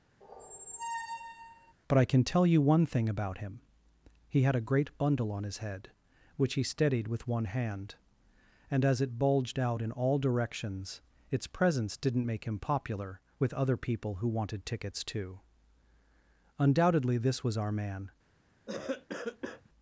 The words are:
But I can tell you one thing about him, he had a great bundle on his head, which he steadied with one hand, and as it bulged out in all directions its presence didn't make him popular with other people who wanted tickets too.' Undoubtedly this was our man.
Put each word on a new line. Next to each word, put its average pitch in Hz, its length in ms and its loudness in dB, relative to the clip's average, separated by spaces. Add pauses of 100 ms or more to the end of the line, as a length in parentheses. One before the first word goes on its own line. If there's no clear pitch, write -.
(1900)
But 131 100 2
I 131 80 4
can 131 180 4
tell 180 220 2
you 165 160 4
one 156 240 6
thing 113 220 0
about 101 320 -4
him, 104 220 -10 (640)
he 139 140 2
had 131 140 4
a 117 60 0
great 135 360 0
bundle 131 340 2
on 101 120 -4
his 101 140 -6
head, 98 320 -8 (460)
which 135 200 0
he 131 80 0
steadied 123 440 0
with 113 200 -4
one 117 180 0
hand, 101 500 -4 (760)
and 135 140 2
as 131 180 4
it 120 180 -2
bulged 139 400 2
out 120 220 0
in 113 100 -2
all 131 260 2
directions 117 840 -2 (280)
its - 180 -2
presence 139 500 2
didn't 120 300 0
make 113 200 -2
him 110 140 -2
popular 101 600 -4 (200)
with 135 140 2
other 131 240 2
people 107 380 -2
who 101 120 -2
wanted 110 380 -2
tickets - 380 -6
too.' 95 360 -6 (1200)
Undoubtedly 143 580 4
this 123 260 0
was 113 140 0
our 104 140 0
man. 98 420 -4 (1700)